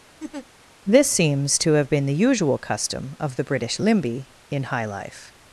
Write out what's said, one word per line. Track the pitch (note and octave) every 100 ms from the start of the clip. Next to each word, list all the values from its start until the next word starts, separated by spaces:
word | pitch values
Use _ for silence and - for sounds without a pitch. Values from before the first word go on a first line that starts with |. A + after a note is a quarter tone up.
| _ - D#4 D4 - - - - G3
This | B3 C#4+
seems | - D#3+ C#3 C#3+ -
to | E3
have | D3+ C#3
been | D3
the | C#3
usual | C#3+ A#3+ A#3+ D#3 B2
custom | - G#2+ - - B2+ D3
of | D3 B2+
the |
British | C#3+ C3+ A#2 -
limby | F#3+ A3 B2+ A#2+ C3 - -
in | C#3+
high | B2+ B2
life. | A2 G2 F#2 - - - -